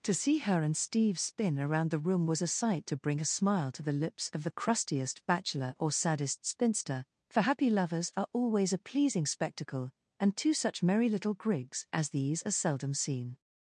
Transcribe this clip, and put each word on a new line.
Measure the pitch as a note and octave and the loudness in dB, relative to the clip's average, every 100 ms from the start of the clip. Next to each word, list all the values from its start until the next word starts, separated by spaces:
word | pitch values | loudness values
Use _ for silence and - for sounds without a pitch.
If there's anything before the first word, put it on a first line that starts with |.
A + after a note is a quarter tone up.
To | - | 0
see | - C#4+ D4+ | 0 2 0
her | A3 F3 | 2 2
and | D3+ | 2
Steve | D#3 - A3+ A3 F3 | 0 0 2 2 2
spin | - - F#3+ C#3 | -4 0 0 2
around | C#3+ D#3 E3 | 2 2 2
the | D#3+ | 0
room | D#3+ F#3+ | 2 2
was | E3 D#3+ | 2 2
a | E3+ | 0
sight | - A#3 G3 - | 0 0 0 -2
to | C#3+ | -2
bring | D3 D3 | 0 0
a | |
smile | D#3 - G3 G3+ C3+ | -2 0 2 2 0
to | - | -4
the | D3+ | -2
lips | C#3+ E3 - - | 0 -2 -4 -8
of | D#3 | -4
the | D#3 | -4
crustiest | - - A3+ - C#3+ C3 - - | -4 0 0 0 -2 -2 -6 -2
bachelor | F3 - C#3+ C3 - | 0 0 -4 -4 -2
or | D#3+ | -2
saddest | - F3 D3+ C#3 - | 0 0 0 -2 -4
spinster, | - - A#3+ G#3+ - C3 C3 _ _ | -8 0 0 0 -4 -6 -6 _ _
for | A3+ | 0
happy | G3+ C#4+ B3+ | 2 2 2
lovers | G#3 F3 E3+ F3 | 2 2 -2 -2
are | - G3+ | -4 -4
always | A#3+ B3 G#3+ F#3+ | 0 2 2 2
a | F#3 | 0
pleasing | - C#4 C#4+ F#3+ D3 | -2 0 2 2 -2
spectacle, | - D#3 - D#3 C3 B2+ _ _ _ | -2 -6 -6 -6 -6 -6 _ _ _
and | G3 G3 | 0 2
two | D#4 | 0
such | D4+ A3 - | 0 -2 0
merry | F3 G#3 A#3+ | 2 4 2
little | G#3 G#3 | 2 -2
grigs | G3 A3 D#3+ B2 - - | -2 -2 -2 -4 -10 -4
as | E3 D3+ | -2 -2
these | C#3+ C3+ D#3+ | 0 0 -2
are | - | -2
seldom | - F3 C3+ C#3 | -2 0 0 -2
seen. | C#3 - C3 B2 B2 _ _ | -2 -4 -4 -6 -12 _ _